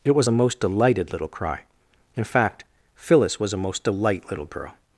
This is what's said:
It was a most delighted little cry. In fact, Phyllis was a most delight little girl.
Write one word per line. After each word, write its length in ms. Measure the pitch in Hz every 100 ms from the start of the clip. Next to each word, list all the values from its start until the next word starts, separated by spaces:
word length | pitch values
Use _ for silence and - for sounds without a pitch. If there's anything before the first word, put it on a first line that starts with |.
It 120 | 143
was 140 | 143 120
a 40 |
most 300 | 117 123 -
delighted 500 | 98 98 123 104 85
little 160 | 82 78
cry. 340 | - 85 67 _ _ _ _ _ -
In 80 |
fact, 400 | 110 127 107 - - _ _
Phyllis 460 | _ - 165 104 -
was 120 | 104
a 40 | 98
most 260 | 95 -
delight 420 | - 98 107 95 -
little 140 | 87
girl. 300 | 73 - 69 - _